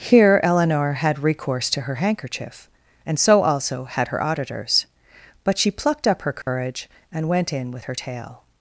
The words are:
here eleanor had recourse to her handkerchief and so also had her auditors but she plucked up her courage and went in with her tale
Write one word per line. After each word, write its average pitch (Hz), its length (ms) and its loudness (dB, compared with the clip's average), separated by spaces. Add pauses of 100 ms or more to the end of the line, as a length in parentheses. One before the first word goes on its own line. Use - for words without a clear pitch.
here 202 380 8
eleanor 160 520 2
had 143 260 0
recourse 139 500 -2
to - 120 -4
her 131 120 -6
handkerchief 135 720 -6 (400)
and 151 140 -2
so 208 240 6
also 135 420 -2
had 123 220 -4
her - 120 -4
auditors 131 680 -2 (560)
but 196 160 0
she - 100 2
plucked - 380 -2
up 196 160 0
her 143 100 -4
courage 127 560 -6 (240)
and 156 160 -4
went 175 240 0
in 127 180 -6
with 123 140 -12
her 127 140 -8
tale 120 480 -12 (180)